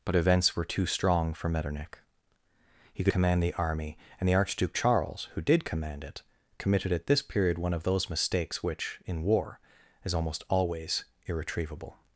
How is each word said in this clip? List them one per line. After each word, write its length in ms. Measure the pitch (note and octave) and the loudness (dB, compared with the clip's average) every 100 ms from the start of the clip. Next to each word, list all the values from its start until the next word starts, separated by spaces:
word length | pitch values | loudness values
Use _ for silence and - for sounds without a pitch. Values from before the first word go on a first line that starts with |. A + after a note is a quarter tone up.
But 100 | - | 2
events 400 | F2 E2+ F#2 - | 2 6 4 4
were 100 | - | -2
too 200 | E2+ - | -4 -2
strong 480 | F2+ - G2 F2 E2 | -2 0 2 2 0
for 160 | D#2+ E2+ | -2 -2
Metternich. 500 | E2 D#2 D2 D#2 - _ _ _ _ _ _ _ _ _ | -2 -2 -6 -10 -16 _ _ _ _ _ _ _ _ _
He 100 | - | 0
could 100 | F#2 | 2
command 340 | F#2 F2+ F2+ | 4 4 4
the 100 | F2 | 2
army, 420 | - E2 D#2 D#2 - - - | 0 -2 -2 -6 -10 -20 -2
and 100 | F#2 | 2
the 60 | |
Archduke 400 | F#2 G2 - F2+ | 4 2 0 -2
Charles, 560 | - B2 A2 D#2+ E2 - | 0 2 2 0 -8 -8
who 60 | - | -4
did 240 | D#2+ E3 | 2 2
command 380 | - E2 D#2 D2 | 2 -4 -4 -8
it, 200 | D2 - _ _ _ _ | -10 -14 _ _ _ _
committed 340 | G2+ G2 F#2 | 0 2 2
at 160 | E2+ - | -2 2
this 140 | C#3+ | 0
period 360 | - G#2+ F2+ E2 | 0 0 2 2
one 160 | F2 | -2
of 100 | E2+ | -2
those 260 | F2 F#2+ - | 0 0 -2
mistakes 540 | E2 - F#2 D#2+ - | -4 -2 -2 -2 -4
which, 360 | F2+ D#2+ - - | -4 -4 -8 -10
in 180 | - E2+ | -6 -2
war, 360 | E2+ G#2+ - - _ _ _ _ | 2 0 0 -14 _ _ _ _
is 100 | - | -4
almost 300 | F2 E2 D#2 - | -2 -2 -6 0
always 560 | F#2+ F2+ E2 D#2+ - - _ - | 0 2 -2 -4 -6 -8 _ -6
irretrievable. 680 | E2 D#2 - D#2 D#2 - - _ | -4 -4 -4 -6 -8 -12 -16 _